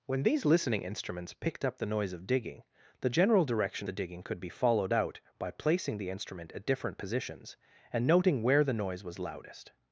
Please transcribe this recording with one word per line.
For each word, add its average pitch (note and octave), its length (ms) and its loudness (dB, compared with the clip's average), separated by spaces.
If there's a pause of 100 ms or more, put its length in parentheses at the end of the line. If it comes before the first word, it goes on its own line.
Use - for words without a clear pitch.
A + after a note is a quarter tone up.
When C3+ 160 0
these C4 220 2
listening B2+ 360 4
instruments F2+ 540 -6
picked - 280 -4
up - 140 -2
the A2 80 -2
noise G#2 260 0
of F2+ 140 -8
digging, G#2 380 -2 (380)
the B2+ 80 2
general F3+ 360 4
direction G#2+ 420 -2
the F#2+ 80 -2
digging F2+ 280 -6
could F#2+ 180 -6
be F2+ 100 -6
followed A2 420 2
out G2+ 300 0 (160)
by F2+ 140 -4
placing D3+ 440 0
the G2 140 -4
instrument F#2 420 -10
at G#2 140 -10
different B2+ 320 -2
positions G2 580 -6 (360)
and A#2 140 0
noting E3 360 4
where C3+ 220 4
the C3 100 2
noise G2 300 -2
was F#2 140 -8
loudest. D#2+ 540 -8 (200)